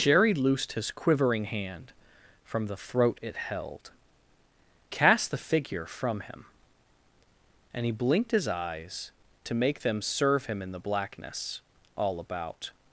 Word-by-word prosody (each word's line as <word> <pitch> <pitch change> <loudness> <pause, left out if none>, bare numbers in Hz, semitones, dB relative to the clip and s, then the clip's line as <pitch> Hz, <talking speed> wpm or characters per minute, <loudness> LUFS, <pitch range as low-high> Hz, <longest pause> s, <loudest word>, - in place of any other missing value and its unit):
Jerry 190 +10 +8
loosed 135 -3 +1
his 110 - -2
quivering 130 -9 +3
hand 100 -5 -6 0.5
from 110 -1 -3
the 100 -1 -5
throat 120 +3 +2
it - - -8
held. - - -8 1.0
Cast - - +6
the - - -1
figure 145 - -1
from 115 +5 -3
him. 95 - -13 1.3
And 120 - -3
he 120 - +1
blinked 150 - +2
his 215 -5 +3
eyes 85 0 -5 0.3
to - - -3
make 130 +5 +1
them 105 -1 0
serve 140 +4 +2
him 105 -4 -4
in 95 0 -8
the 90 - -9
blackness 100 0 -4 0.4
all - - -1
about. - - -7
115 Hz, 140 wpm, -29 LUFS, 100-140 Hz, 1.3 s, Jerry